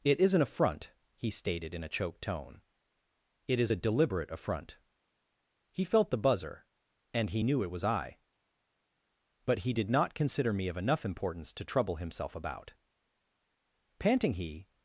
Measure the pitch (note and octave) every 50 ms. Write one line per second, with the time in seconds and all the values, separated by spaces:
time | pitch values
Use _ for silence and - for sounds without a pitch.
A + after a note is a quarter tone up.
0 | _ C#3+ C#3+ C#3+ F#3 G3 F#3 F3 C#3 - - - D#3+ G#2+ D2+ - - - _ _
1 | _ _ _ _ - A2 - - - G2+ F2 E2+ E2 D#2+ F2 E2+ E2 D#2 - -
2 | G2+ E2+ E2+ _ - - F2+ D#2+ C#2 A#1+ G#1+ - _ _ _ _ _ _ _ _
3 | _ _ _ _ _ _ _ _ _ - B2+ A#2+ A#2+ G#2 A2+ F2+ - A2+ G#2+ C3
4 | D#3+ B2 G2 F2 D2+ - D#2+ - - - F#2 D2+ - - - _ _ _ _ _
5 | _ _ _ _ _ _ _ _ _ _ _ _ _ _ _ - F#3 - - A3
6 | G#3 - - A2 G#2 C3+ A#2+ F2+ E2 D2+ - - _ _ _ _ _ _ _ _
7 | _ _ - A#2 A2 F2+ F2 A2+ A2 A#2+ D3 C3 G2 F2 F2 F2 F#2+ G#2 A#2 F#2
8 | C2+ B1 - _ _ _ _ _ _ _ _ _ _ _ _ _ _ _ _ _
9 | _ _ _ _ _ _ _ _ _ - B2 G2+ F2 B2+ A#2 A2+ G#2 G2 A#2+ C#3
10 | E3+ - - - D3+ C#3 - - C3 A#2 G#2 G2 F#2+ F#2 E2 F2+ F#2 A#2+ D3+ -
11 | - G#2+ F2 - - F2+ E2 F2 D#2 - - - G2 - - C3+ A2+ F#2 E2+ D2+
12 | F2 E2 - - D2+ - - F2 D#2 D#2 C2+ - - - - _ _ _ _ _
13 | _ _ _ _ _ _ _ _ _ _ _ _ _ _ _ _ _ _ _ _
14 | - G3 B3 C4 A#3+ D#3+ G#2 F2+ F2+ D#2+ D2+ D#2+ G2 _ _ _